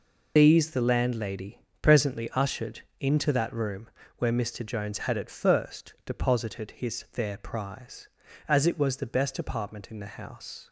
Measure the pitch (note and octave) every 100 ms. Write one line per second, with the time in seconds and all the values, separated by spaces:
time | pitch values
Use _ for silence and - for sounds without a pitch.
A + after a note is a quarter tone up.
0 | _ _ _ D3+ D3+ E3 D3+ C3 A#2+ B2
1 | B2 A#2+ G2+ G2 G2+ - _ _ - D3+
2 | C#3 B2+ A#2 - C3+ - A2+ A2 - _
3 | C3+ D3 D3+ B2+ A2+ A#2 G#2+ G2 A2+ _
4 | - _ A#2+ A#2+ A#2 - A2 A2+ G#2 G#2
5 | - A2 - - G3 C#3 - - - _
6 | - - - A#2+ A2 - G#2+ - A#2+ -
7 | - - G#2+ G2 - A2+ G2+ G2 A#2+ -
8 | - _ _ - - C#3+ D3+ E3+ C#3 -
9 | B2+ B2+ C3+ - D3 B2 G#2 G#2 - A2
10 | G2+ - G2 A#2 - - -